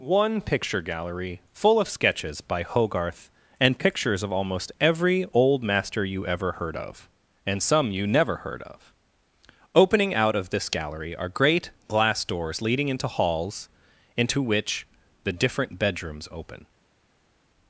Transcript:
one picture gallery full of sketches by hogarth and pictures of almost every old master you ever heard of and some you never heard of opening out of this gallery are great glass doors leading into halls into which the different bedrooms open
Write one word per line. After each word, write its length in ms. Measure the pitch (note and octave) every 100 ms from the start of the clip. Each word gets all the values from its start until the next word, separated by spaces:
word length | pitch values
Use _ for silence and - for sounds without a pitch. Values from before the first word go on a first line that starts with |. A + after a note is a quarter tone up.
one 400 | C3 G3 G#3+ A3
picture 400 | - C#3 - G2+
gallery 600 | E2 E2 E2+ F2 F#2 F2 _
full 280 | - G#3 A3+
of 80 | F#3+
sketches 540 | - G#2 - D#2 -
by 220 | - F2
hogarth 680 | F2 A#2+ A2 F#2 F2 - - _ _ _
and 180 | C3 B2+
pictures 460 | G3 - B2+ F#2+
of 80 | G2+
almost 400 | F#2+ F#2+ F#2 - -
every 460 | D3+ E3 F3+ F#3 F3+
old 300 | A#2+ C3 C#3
master 420 | A2 G2+ - A2+
you 220 | F#2+ F#2+
ever 280 | F#2+ F2+ F#2
heard 220 | - E2
of 320 | C#2 G1+ - - _ _ _
and 160 | - G2
some 300 | - D#3 B2
you 160 | F#2+ G2+
never 300 | B2+ C#3+ E2
heard 260 | - B1+
of 320 | - - - _ _ _ _ _ - _ _
opening 400 | - F#3 G#3+ G3
out 200 | A2 A2
of 140 | G#2 F#2+
this 200 | G#2 -
gallery 460 | E2+ D2+ D#2 D#2+
are 140 | E2+ F2+
great 400 | - C#3 E3+ - _ -
glass 380 | G#2+ A2 G#2+
doors 380 | - F2+ D#2+ D#2+
leading 240 | A2 B2+ C#3+
into 200 | C3 B2+
halls 600 | - F2+ E2 F2+ - - _ _ _ _ -
into 240 | A#2 C#3+
which 460 | B2+ G#2 - - - _ _ _
the 100 | G2
different 440 | F2+ C3 - C3 F#2
bedrooms 500 | G#2+ F2 E2 D2+ -
open 340 | D#2+ D#2 - D2+ _ _ _ _ _ _ _ _ _